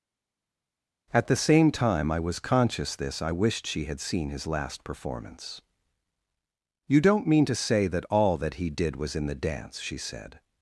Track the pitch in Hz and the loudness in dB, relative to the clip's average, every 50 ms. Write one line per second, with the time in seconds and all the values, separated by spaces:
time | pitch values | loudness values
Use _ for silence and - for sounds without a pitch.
0 | _ _ _ _ _ _ _ _ _ _ _ _ _ _ _ _ _ _ _ _ | _ _ _ _ _ _ _ _ _ _ _ _ _ _ _ _ _ _ _ _
1 | _ _ - 117 113 - 135 - - - 156 160 160 151 - - 127 113 95 76 | _ _ 0 0 4 4 0 2 4 6 6 8 6 6 4 2 0 2 2 2
2 | 76 78 80 85 82 87 85 - - - 127 127 123 113 - - 73 - - - | 2 0 0 0 -2 -4 -4 -6 -2 2 4 4 4 2 0 -4 -6 -6 -6 -6
3 | 71 69 - - 80 80 85 87 104 113 - - - - - 80 73 73 76 - | -6 -6 -6 -4 -4 -4 -2 0 0 0 0 -2 -8 -6 -6 -6 -6 -6 -8 -8
4 | - - - 90 76 69 71 67 - 80 78 76 69 69 - - _ - 78 - | -6 -4 -4 -2 -2 -4 -6 -6 -6 -4 -4 -4 -4 -6 -10 -14 _ -12 -12 -8
5 | - 76 64 60 53 52 - - - - - - _ _ _ _ _ _ _ _ | -8 -8 -8 -8 -10 -14 -16 -16 -16 -16 -16 -18 _ _ _ _ _ _ _ _
6 | _ _ _ _ _ _ _ _ _ _ _ _ _ _ _ _ _ - 139 151 | _ _ _ _ _ _ _ _ _ _ _ _ _ _ _ _ _ 2 2 6
7 | 147 196 208 214 - 160 156 151 143 - 120 - - - 120 104 101 90 82 85 | 6 6 4 4 2 4 4 4 4 4 0 -4 0 0 2 2 2 2 0 -4
8 | - - 104 107 107 98 87 71 73 78 - - 90 82 73 - 87 80 67 65 | -4 0 2 2 4 4 2 0 -2 -6 -4 -4 -6 -4 -2 -2 -2 -2 -2 -4
9 | 76 73 - 80 73 71 71 69 - 82 73 58 - - - - - - - 64 | -6 -6 -4 -4 -4 -4 -4 -4 -4 -6 -6 -6 -12 -14 -14 -12 -10 -10 -10 -10
10 | - - 64 57 52 - - - _ _ _ _ | -10 -12 -12 -12 -14 -16 -20 -20 _ _ _ _